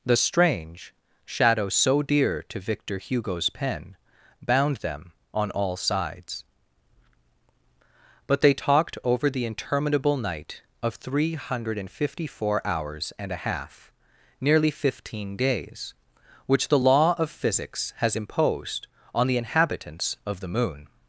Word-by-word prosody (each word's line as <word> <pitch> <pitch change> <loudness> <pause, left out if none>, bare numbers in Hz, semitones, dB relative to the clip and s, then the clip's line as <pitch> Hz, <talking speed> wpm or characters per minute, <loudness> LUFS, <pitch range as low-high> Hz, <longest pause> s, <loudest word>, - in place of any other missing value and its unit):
The 120 -1 +4
"strange" 105 - +2 0.3
shadow 115 -4 +3
so 130 +9 +5
dear 145 0 +2
to - - -6
Victor 100 0 -4
Hugo's 95 -5 -1
pen 95 - -5 0.4
bound 135 +3 +2
them 75 +3 -7 0.2
on 105 -1 -1
all 95 -2 -2
sides. 95 -2 -2 1.8
But 140 0 +1
they 145 -2 +8
talked 145 +4 +2
over 125 +3 +2
the 130 -3 -2
interminable 145 +5 0
night 85 - -6 0.2
of 115 -1 -2
three 150 +5 -1
hundred 120 -6 -4
and 95 -2 -6
fifty 145 - -4
four 105 -7 -2
hours 75 -5 -3
and - - -7
a - - -5
half, - - -6 0.5
nearly 155 +3 +4
fifteen 110 -8 -4
days, 130 -1 -2 0.5
which 135 +1 +3
the 145 - +6
law 140 +6 +6
of 165 -2 0
physics - - -2
has 115 -2 +1
imposed 110 -2 -1 0.3
on 125 +1 +3
the 130 -1 +2
inhabitants 120 - 0
of 100 -2 -4
the 95 - -8
moon. 85 -8 -2
120 Hz, 135 wpm, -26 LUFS, 100-140 Hz, 1.8 s, they